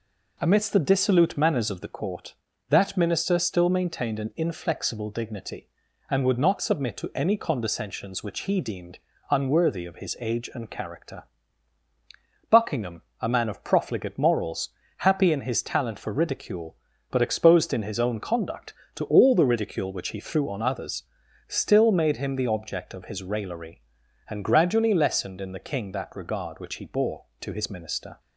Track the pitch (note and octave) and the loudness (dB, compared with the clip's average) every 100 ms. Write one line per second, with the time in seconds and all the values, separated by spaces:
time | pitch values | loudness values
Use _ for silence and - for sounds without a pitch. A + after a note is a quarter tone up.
0 | _ _ _ _ D#3 G#3 - F#3+ C#3+ F#3+ | _ _ _ _ 2 4 4 2 4 2
1 | - F3+ E3+ - D#3 C#3+ A2 F#2 F#2+ - | 4 4 4 4 2 2 0 -4 -8 -6
2 | G2+ F2 - _ _ _ _ D3+ G3 - | -6 -6 -12 _ _ _ _ 2 2 0
3 | E3+ E3 - F3 - - F3 F#3 F3+ - | 2 0 0 0 2 2 2 2 -2 -4
4 | A#2 G#2+ A2 - E3 D#3+ - D3+ - G#2+ | -4 -2 -4 -4 -4 -2 -4 -4 -4 -4
5 | G#2+ A2 A2 G#2 - F#2+ _ _ _ _ | -6 -4 -6 -8 -10 -14 _ _ _ _
6 | _ C#3 B2+ A#2+ D#3 G3 - E3+ C3 - | _ 0 2 2 2 0 -2 -2 -2 -4
7 | - - D#3+ G#3 - C3+ A2 - G#2 - | -6 -2 0 0 -2 -2 -2 -4 -6 -8
8 | G2 F#2+ G#2 - - G3+ B2 F#2 F2 - | -10 -8 -8 -6 -2 0 0 -8 -10 -18
9 | _ _ _ C#3 C3+ D#3 E3+ G2 F2 - | _ _ _ 0 2 2 2 0 -8 -8
10 | F#2+ - A2+ A#2 A#2 - A2+ - F2+ E2+ | -10 -6 -2 -2 -4 -10 -8 -8 -8 -10
11 | - F#2 - _ _ _ _ _ _ _ | -14 -16 -16 _ _ _ _ _ _ _
12 | _ - _ _ _ A3+ A3+ C3+ F#2+ E2+ | _ -20 _ _ _ 6 6 -4 -6 -10
13 | _ _ A#2 A#2+ A2+ G2 - F3+ - A2 | _ _ 0 0 0 -6 2 2 2 -4
14 | G#2 - D3+ D3+ E2+ E2 - _ _ _ | -4 0 0 2 -2 -6 -10 _ _ _
15 | F#3 F#3+ F#3 D3 A2+ A#2 - D3+ B2 A2 | 0 4 2 2 -2 -4 -2 -2 -2 -4
16 | - G#2+ E3 - - F2+ E2 _ _ _ | -4 0 0 -2 -6 -8 -8 _ _ _
17 | _ B2 A#2+ - E3 E3+ - B2 G2+ G#2 | _ 0 0 6 6 6 4 -4 -2 -2
18 | A#2+ A2 - A#3+ F#3+ - - - - - | -2 -2 -2 -2 -2 -6 -12 -20 -20 -8
19 | D3+ D#3 C4+ G3+ C3+ A#2+ G#2 - F#2+ F#2 | 4 8 8 6 4 2 0 -4 -4 -4
20 | - G2 - D#3 C3+ G2+ A#2 C3 D#2 - | -6 -10 -2 -2 -2 -2 -2 -4 -8 -10
21 | _ _ _ _ _ - - G#3 A3+ F#3 | _ _ _ _ _ -6 4 6 6 4
22 | D#3 A#2+ C3+ C3+ B2+ A2 - F#2+ - F#2+ | 2 0 -2 -2 0 -2 -4 -8 -8 -14
23 | - G2 F#2 G#2+ F#2+ E2+ E2 - _ _ | -8 -8 -4 -4 -4 -8 -10 -14 _ _
24 | _ _ - G#2+ G2+ B2+ F3+ A3 A3+ F#3+ | _ _ -10 -6 2 4 4 2 2 2
25 | D3 - G2 F#2+ F#2+ F2+ - C3+ G2+ F#2+ | 2 0 -6 -8 -8 -8 -6 -4 -4 -6
26 | - G2+ F2 G#2+ F2 E2 E2+ - F#2+ C3+ | -8 -10 -6 -6 -6 -8 -12 -10 -6 -2
27 | C3 D2+ _ _ - G2 - F2+ E2 - | -2 -4 _ _ -8 -6 -6 -10 -10 -10
28 | - - _ | -10 -18 _